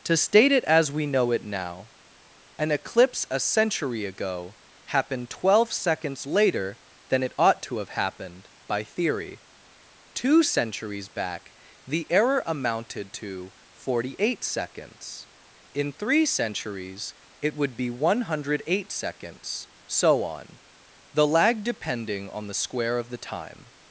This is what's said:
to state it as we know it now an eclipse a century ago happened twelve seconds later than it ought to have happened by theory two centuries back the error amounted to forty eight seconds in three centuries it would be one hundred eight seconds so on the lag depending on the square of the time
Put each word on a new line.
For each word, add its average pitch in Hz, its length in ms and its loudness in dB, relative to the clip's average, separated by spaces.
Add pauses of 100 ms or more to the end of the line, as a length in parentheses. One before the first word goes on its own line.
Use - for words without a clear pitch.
to 165 120 4
state 240 340 6
it 277 120 4
as 160 280 4
we 151 140 0
know 131 240 2
it 120 140 2
now 95 480 -6 (640)
an 156 140 0
eclipse - 580 2
a 131 100 -2
century 143 640 0
ago 95 520 -6 (300)
happened 127 440 -2
twelve 214 420 4
seconds 151 540 -2
later 139 540 2 (300)
than 131 120 4
it 127 160 -4
ought 175 260 4
to 120 140 -6
have 104 120 -6
happened 95 600 -6 (180)
by 107 160 -2
theory 110 600 -4 (720)
two 302 260 4
centuries 107 680 -2
back 90 460 -6 (320)
the 156 260 -4
error 240 360 4
amounted 113 680 -4
to 95 400 -8 (180)
forty 123 460 -2
eight 233 260 0
seconds - 840 -8 (440)
in 143 200 -2
three 285 340 2
centuries 101 880 -4 (260)
it 151 160 -2
would 139 220 -2
be 123 140 -2
one 160 300 0
hundred 147 440 -2
eight 202 260 -4
seconds - 760 -8 (180)
so 147 380 4
on 76 380 -8 (520)
the 151 140 6
lag 196 360 4
depending 113 640 -4
on 104 200 -8
the 101 100 -6
square 120 400 0
of 120 140 -4
the 120 80 -8
time 82 520 -10 (180)